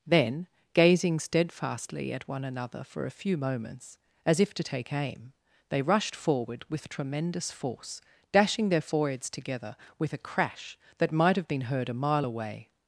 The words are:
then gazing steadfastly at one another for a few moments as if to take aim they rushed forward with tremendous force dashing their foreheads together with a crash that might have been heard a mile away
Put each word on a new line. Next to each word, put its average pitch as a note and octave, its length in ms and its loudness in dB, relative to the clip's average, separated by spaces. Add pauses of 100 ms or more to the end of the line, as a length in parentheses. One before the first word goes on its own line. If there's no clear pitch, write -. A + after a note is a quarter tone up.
then D3 420 2 (260)
gazing E3+ 460 6
steadfastly C#3+ 920 -2
at B2+ 140 -10
one C3+ 160 -6
another B2+ 400 -8
for C#3+ 220 -8
a B2+ 60 -6
few F#3+ 260 -4
moments C3 600 -6 (280)
as D#3+ 140 4
if G3 160 2
to F3 80 -6
take B2+ 300 -6
aim C3 400 -6 (360)
they C#3+ 120 0
rushed F#3+ 340 0
forward A#2+ 540 -2
with D#3 200 -8
tremendous D#3 640 -4
force - 500 -8 (300)
dashing G#3 380 4
their E3 120 4
foreheads D3 480 -2
together B2+ 460 -8 (240)
with D3+ 140 -2
a C#3+ 40 -8
crash - 600 -4 (200)
that E3 140 2
might E3 240 6
have F3+ 120 -2
been C#3 140 0
heard B2 280 -2
a B2 40 -6
mile C#3+ 320 2
away A2 460 -8 (180)